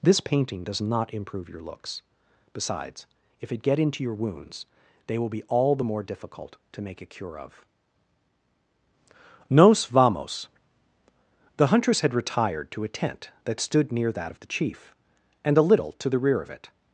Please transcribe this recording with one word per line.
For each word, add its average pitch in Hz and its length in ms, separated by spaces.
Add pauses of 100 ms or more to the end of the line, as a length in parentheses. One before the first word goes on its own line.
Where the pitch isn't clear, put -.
This 170 160
painting 127 440
does 98 180
not 113 320
improve 95 360
your 82 120
looks; - 400 (520)
besides, - 520 (340)
if - 120
it 110 100
get 139 160
into 151 260
your 117 120
wounds, 87 500 (400)
they 113 140
will 117 100
be 107 140
all 131 320
the 135 80
more 107 220
difficult - 520 (160)
to 107 100
make 95 200
a 87 40
cure 85 320
of. - 280 (1800)
Nos 185 380
vamos!" 117 600 (1080)
The 147 100
huntress 226 320
had 139 140
retired 107 580
to 107 140
a - 20
tent - 440 (140)
that 117 140
stood 151 320
near 117 220
that 82 200
of - 100
the - 100
chief, - 420 (520)
and 147 120
a 156 120
little 139 300
to 139 100
the 127 100
rear 127 220
of 71 100
it. - 200 (240)